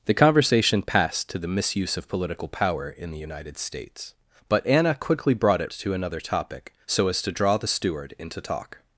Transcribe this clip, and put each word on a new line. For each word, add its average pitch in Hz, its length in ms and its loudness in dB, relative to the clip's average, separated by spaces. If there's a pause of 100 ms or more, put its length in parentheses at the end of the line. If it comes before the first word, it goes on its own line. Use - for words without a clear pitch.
The 107 100 2
conversation 139 640 6
passed - 480 0
to - 80 -6
the 85 100 -4
misuse 95 480 -2
of 87 120 -8
political 87 400 -4
power 78 420 -2
in 87 220 -10
the 78 80 -10
United 78 400 -12
States, - 560 -12 (340)
but 107 160 2
Anna 156 300 4
quickly 143 400 2
brought 104 260 4
it - 100 -6
to - 220 -4
another 90 260 -4
topic, - 540 -6 (140)
so 98 200 2
as 90 160 0
to 95 80 -4
draw 101 260 2
the 107 120 -4
steward 76 500 -4
into - 240 -10
talk. - 380 -8 (180)